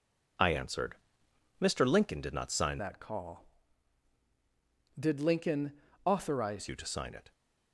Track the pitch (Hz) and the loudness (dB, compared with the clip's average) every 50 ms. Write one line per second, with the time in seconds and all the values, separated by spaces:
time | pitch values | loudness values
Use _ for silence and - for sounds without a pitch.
0 | _ _ _ _ _ _ _ - 92 87 78 69 65 58 - - 62 62 - _ | _ _ _ _ _ _ _ 4 4 4 4 0 -2 -4 -4 -4 -4 -4 -6 _
1 | _ _ _ _ _ _ _ _ _ _ _ _ 180 190 - - 135 127 151 208 | _ _ _ _ _ _ _ _ _ _ _ _ 0 0 4 4 4 6 6 4
2 | 208 - 80 73 - - - 67 64 - - - - 73 71 69 101 92 - - | 4 2 -2 -6 -6 -4 -4 -4 -4 -4 -2 0 0 0 0 -2 -6 -8 -10 -12
3 | - - 110 101 90 82 82 - - - _ _ _ _ _ _ _ _ _ _ | -10 -8 -8 -8 -6 -8 -14 -16 -20 -20 _ _ _ _ _ _ _ _ _ _
4 | _ _ _ _ _ _ _ _ _ _ _ _ _ _ _ _ _ _ _ 143 | _ _ _ _ _ _ _ _ _ _ _ _ _ _ _ _ _ _ _ 0
5 | 135 156 151 139 147 165 170 165 - 175 151 143 143 143 143 - _ _ - _ | 0 0 2 2 2 2 2 2 2 0 0 0 -2 -4 -6 -14 _ _ -20 _
6 | - 175 196 180 - - 147 127 110 104 104 95 - - 65 - - - - - | 2 2 2 2 0 -2 0 0 0 -2 -2 -6 -8 -10 -10 -8 -8 -6 -6 -6
7 | 65 62 - - _ - _ _ _ _ _ _ _ _ | -6 -6 -10 -14 _ -18 _ _ _ _ _ _ _ _